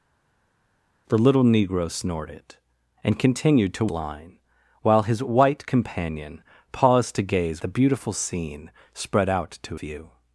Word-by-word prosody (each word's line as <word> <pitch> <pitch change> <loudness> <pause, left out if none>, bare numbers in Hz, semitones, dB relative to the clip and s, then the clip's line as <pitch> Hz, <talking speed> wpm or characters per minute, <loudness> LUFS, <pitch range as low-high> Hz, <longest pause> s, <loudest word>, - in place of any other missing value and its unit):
The 115 - +2
little 135 +2 +5
negro 95 -7 +2
snorted, 80 -3 -8 0.5
and 105 0 0
continued 130 -6 +3
to 110 - -1
line, 80 +1 -9 0.4
while 110 0 +5
his 120 +3 -3
white 135 +3 +2
companion 80 - -4 0.3
paused 125 -3 +3
to 105 - -1
gaze 90 -5 -3
the - - -6
beautiful 125 +2 0
scene 80 -5 -6 0.2
spread 95 -2 -1
out 90 -4 -3
to - - -11
view. 75 0 -12
100 Hz, 130 wpm, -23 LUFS, 85-120 Hz, 0.5 s, little